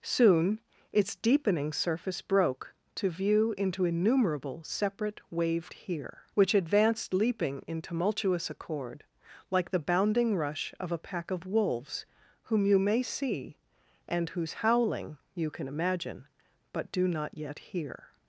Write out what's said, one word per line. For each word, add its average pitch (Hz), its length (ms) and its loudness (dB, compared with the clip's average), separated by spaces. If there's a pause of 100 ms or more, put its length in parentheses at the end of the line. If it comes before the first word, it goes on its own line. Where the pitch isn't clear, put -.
Soon 196 580 4 (320)
its 202 240 0
deepening 185 560 2
surface 170 520 -4
broke 180 500 0 (220)
to 196 140 0
view 208 480 2
into 190 280 0
innumerable 170 760 2
separate 208 680 -4
wave 165 440 0
hear, - 600 -8
which 196 200 4
advanced 208 600 2
leaping 185 520 0
in 165 140 -4
tumultuous 180 720 -2
accord, 143 520 -8 (480)
like 185 200 0
the 165 140 0
bounding 208 520 2
rush 151 420 -4
of 165 140 -4
a 165 60 -2
pack - 320 -8
of 180 160 -4
wolves, 185 580 -2 (400)
whom 208 220 0
you 202 120 6
may 208 240 2
see, 175 540 -6 (500)
and 170 240 -2
whose 170 240 -4
howling 160 640 0 (180)
you 160 160 -2
can 147 160 -8
imagine 147 600 -4 (460)
but - 200 -6
do 185 160 0
not 160 280 -4
yet 151 220 -8
hear. - 520 -8 (180)